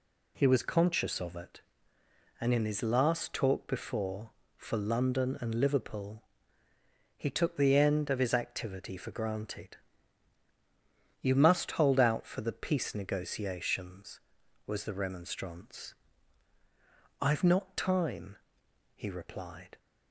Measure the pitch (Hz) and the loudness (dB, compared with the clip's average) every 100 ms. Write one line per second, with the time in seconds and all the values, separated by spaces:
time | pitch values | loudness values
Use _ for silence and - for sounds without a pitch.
0 | _ _ _ - 135 127 - - 175 - | _ _ _ 2 4 4 4 2 2 2
1 | - - 87 87 87 - _ _ _ _ | -2 -4 -6 -8 -12 -18 _ _ _ _
2 | _ _ _ _ 120 120 107 104 113 120 | _ _ _ _ 0 2 0 -2 0 4
3 | 147 160 - - 131 143 - 127 - 113 | 2 0 -4 0 2 2 -2 -6 -4 -4
4 | 95 95 113 _ _ _ - 107 104 117 | -2 -4 -10 _ _ _ -4 -2 0 2
5 | 127 131 127 123 117 113 135 139 - 104 | 2 0 -2 -2 -2 0 2 2 -2 -8
6 | 101 107 _ _ _ _ _ _ _ _ | -8 -12 _ _ _ _ _ _ _ _
7 | _ _ 143 - 170 - 139 139 147 151 | _ _ -4 0 0 4 4 6 6 4
8 | 147 127 123 120 120 - 110 95 - 95 | 0 0 2 2 -2 -8 -6 -8 -8 -8
9 | - 101 110 107 107 - 113 - _ _ | -8 -4 -2 -4 -6 -12 -14 -18 _ _
10 | _ _ _ _ _ _ _ _ _ _ | _ _ _ _ _ _ _ _ _ _
11 | _ _ 131 135 156 180 - - 143 131 | _ _ 2 6 6 6 -2 2 4 6
12 | 120 113 - - 110 - - 143 - 107 | 6 4 -4 -6 -6 -6 -2 -2 0 -6
13 | 98 95 90 - 98 90 - - 90 92 | -2 -4 -4 -4 -4 -4 -4 -4 -6 -14
14 | - - _ _ _ _ - 107 - 98 | -18 -20 _ _ _ _ -6 -4 -4 -4
15 | 95 92 87 - 92 85 107 - - - | -4 -4 -8 -8 -8 -10 -14 -14 -16 -16
16 | _ _ _ _ _ _ _ _ _ _ | _ _ _ _ _ _ _ _ _ _
17 | _ _ 135 151 175 185 - - - 185 | _ _ 0 4 4 4 0 -6 0 0
18 | 160 92 90 101 _ _ _ _ _ _ | 0 -4 -10 -16 _ _ _ _ _ _
19 | 104 90 - 98 87 90 92 - _ _ | -6 -6 -8 -10 -10 -12 -16 -20 _ _
20 | _ | _